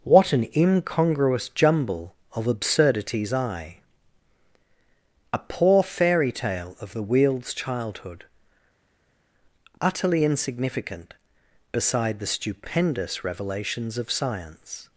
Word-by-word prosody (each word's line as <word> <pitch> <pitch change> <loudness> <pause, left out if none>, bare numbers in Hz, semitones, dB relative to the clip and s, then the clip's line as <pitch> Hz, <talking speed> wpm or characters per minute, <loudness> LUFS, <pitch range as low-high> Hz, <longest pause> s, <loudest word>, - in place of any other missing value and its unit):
What 190 -4 +8
an 120 -5 +2
incongruous 160 -6 +2
jumble 130 - +1 0.2
of 115 0 -4
absurdities 115 -2 +2
I 95 -10 -4 1.5
A - - 0
poor 190 +2 +4
fairy 175 -7 +2
tale 90 -4 -5
of 105 - -12
the 110 - -5
weald's 130 +3 +2
childhood, 110 -8 -7 1.6
utterly 180 -3 +1
insignificant 130 - -3 0.6
beside 110 -3 0
the 100 - -7
stupendous 140 - -2
revelations 100 +5 -5
of 120 - -5
science. 95 - -5
125 Hz, 90 wpm, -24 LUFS, 105-155 Hz, 1.6 s, What